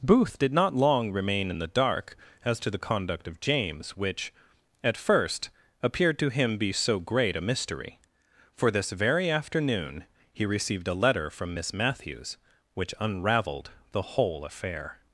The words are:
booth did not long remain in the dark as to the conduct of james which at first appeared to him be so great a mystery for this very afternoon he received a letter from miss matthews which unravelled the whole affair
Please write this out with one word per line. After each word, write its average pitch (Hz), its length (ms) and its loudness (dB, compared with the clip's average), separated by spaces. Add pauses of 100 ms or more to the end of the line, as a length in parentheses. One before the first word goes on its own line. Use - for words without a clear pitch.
booth 202 360 6
did 135 120 4
not 175 220 4
long 127 380 4
remain 98 400 0
in 85 80 -4
the 82 80 -2
dark 120 480 0 (280)
as 117 180 0
to 110 100 -2
the 98 80 -4
conduct 92 480 -2
of 80 120 -12
james 95 520 -2
which 95 420 -4 (500)
at 117 140 2
first - 520 2 (340)
appeared 160 360 2
to 147 100 2
him 117 280 2
be 101 140 0
so 104 280 0
great 104 360 0
a 80 60 -2
mystery - 580 -4 (560)
for 120 160 2
this 98 200 0
very 131 380 2
afternoon 127 760 -2 (280)
he 107 120 0
received 101 420 -2
a 92 60 0
letter 95 360 2
from 87 260 -8
miss 85 200 -6
matthews 107 640 -6 (360)
which 92 260 -4
unravelled 101 720 0 (200)
the 101 100 -2
whole 82 440 0
affair 76 540 -8 (140)